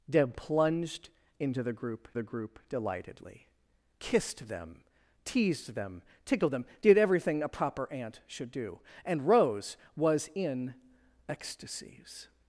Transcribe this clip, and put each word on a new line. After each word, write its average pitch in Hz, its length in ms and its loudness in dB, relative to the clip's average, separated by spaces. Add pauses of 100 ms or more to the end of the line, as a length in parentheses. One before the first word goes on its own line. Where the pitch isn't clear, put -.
Deb 139 260 4
plunged 160 720 0 (300)
into 131 240 -2
the 120 100 -2
group 113 400 -8
the 117 100 -2
group 110 360 -8 (120)
delightedly, 98 800 -6 (520)
kissed - 480 -2
them, 85 360 -10 (400)
teased 185 500 0
them, 95 280 -8 (240)
tickled 180 260 2
them, 123 140 -4 (160)
did 202 160 10
everything 175 440 4
a 147 60 -4
proper 139 440 -4
aunt 123 340 -10
should 123 240 -10
do; 110 300 -6 (240)
and 156 240 -2
Rose 147 480 4 (200)
was 156 380 2
in 127 400 -4 (540)
ecstasies. - 1000 -14 (200)